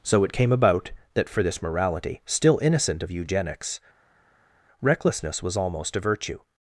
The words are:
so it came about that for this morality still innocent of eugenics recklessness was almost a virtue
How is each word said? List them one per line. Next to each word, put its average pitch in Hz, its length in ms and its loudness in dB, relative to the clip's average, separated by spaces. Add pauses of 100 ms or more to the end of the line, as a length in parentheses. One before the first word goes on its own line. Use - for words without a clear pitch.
so 101 200 4
it 95 100 0
came 123 200 2
about 107 400 4 (220)
that 92 140 0
for - 140 -2
this 87 200 -2
morality 85 640 -4
still - 360 2
innocent 131 420 0
of 82 80 -8
eugenics 87 680 -4 (1000)
recklessness 131 600 0
was 90 140 -4
almost 90 400 -4
a 98 60 0
virtue 107 400 -2 (280)